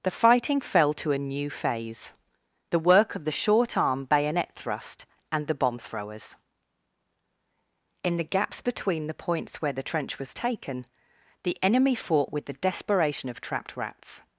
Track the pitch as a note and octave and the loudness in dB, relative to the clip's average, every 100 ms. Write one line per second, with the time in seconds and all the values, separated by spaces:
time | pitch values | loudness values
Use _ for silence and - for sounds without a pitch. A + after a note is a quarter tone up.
0 | F#3 - A#3 B3 - C#4 - F3+ D3+ D3+ | -4 4 6 6 4 -2 2 4 4 2
1 | D#3 C#3+ C#3 C#3 C#3+ - C#3+ A#2 A2+ A2+ | 0 0 -2 -4 -4 -2 -2 -2 -6 -8
2 | - _ _ _ _ _ _ E3+ E3 F3+ | -12 _ _ _ _ _ _ 2 6 6
3 | A3 F3+ D3+ - - A3 A#3+ G3+ D3 C3 | 6 -2 -4 0 2 4 4 2 2 0
4 | C3+ D3 D3 E3+ - - B2 G#2+ - - | 2 2 4 0 -2 -8 -6 -6 -6 -12
5 | - _ _ D3+ D3+ C#3+ C3 A#2+ - A2 | -16 _ _ -4 -2 0 0 0 -8 -8
6 | G#2 G#2+ - - _ _ _ _ _ _ | -8 -10 -12 -16 _ _ _ _ _ _
7 | _ _ _ _ _ _ _ _ _ _ | _ _ _ _ _ _ _ _ _ _
8 | F3 E3+ D#3+ F#3+ - - - - - E3 | -2 -2 0 -2 -2 -2 -4 -2 -2 0
9 | D3+ D#3 - E3 - - D3 C3 - D#3+ | -4 -6 -2 -2 -2 -4 -2 -2 -4 -4
10 | C3 - C3+ - B3 B3 - B2+ B2 _ | -4 -6 -8 -4 -4 -4 -6 -8 -8 _
11 | _ _ _ _ F#3 - G3 B3 C4+ B3 | _ _ _ _ -6 0 2 4 4 0
12 | - D#3 - D3 - C3 F#3 - - G3 | 0 0 2 -4 -6 -2 -2 -2 0 2
13 | D3+ C#3+ C3 A#2 - C3 - - A2+ - | 2 0 -8 -8 -6 -6 -6 -8 -8 -8
14 | - - _ | -18 -18 _